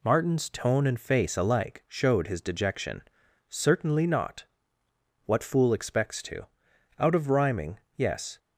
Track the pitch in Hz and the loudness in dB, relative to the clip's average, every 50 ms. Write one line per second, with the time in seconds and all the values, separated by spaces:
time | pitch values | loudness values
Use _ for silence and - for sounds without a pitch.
0 | _ 113 131 165 165 170 170 156 - - - - - 123 127 139 143 135 123 120 | _ 4 2 2 2 0 -2 -2 -4 -8 -10 -2 0 2 2 4 2 0 0 -2
1 | - - 135 127 90 78 - 95 90 104 123 113 - - - - _ _ - - | -2 0 2 2 2 0 0 0 0 2 2 0 -2 -4 -10 -20 _ _ -4 0
2 | - 131 123 95 80 - 95 85 _ - 87 92 104 98 - - - - 50 50 | 2 4 4 4 2 -2 -6 -6 _ -6 -4 -2 -2 -2 -2 -4 -8 -8 -10 -10
3 | - _ _ _ _ _ _ _ _ _ - - - 147 165 - - 160 151 156 | -14 _ _ _ _ _ _ _ _ _ -10 0 2 2 2 4 2 -2 0 0
4 | 165 175 165 123 - - - - - _ _ _ _ _ _ _ _ _ _ _ | 2 0 0 -2 -2 -4 -10 -16 -20 _ _ _ _ _ _ _ _ _ _ _
5 | _ _ _ _ _ - 107 117 - - - 131 127 120 110 95 - - - 113 | _ _ _ _ _ -2 -2 -2 -2 0 2 4 4 4 2 0 -4 -4 -2 -4
6 | 107 - - - - - - - - _ _ _ _ _ _ _ _ _ _ - | -4 -2 -8 -12 -12 -10 -12 -12 -12 _ _ _ _ _ _ _ _ _ _ -2
7 | 139 160 170 170 147 135 135 139 143 139 123 98 76 78 98 - _ _ _ - | 0 2 2 2 2 2 2 2 2 2 0 -2 -4 -6 -10 -14 _ _ _ -4
8 | 131 98 62 - - - - _ _ _ _ | -2 -2 -2 -4 -8 -12 -14 _ _ _ _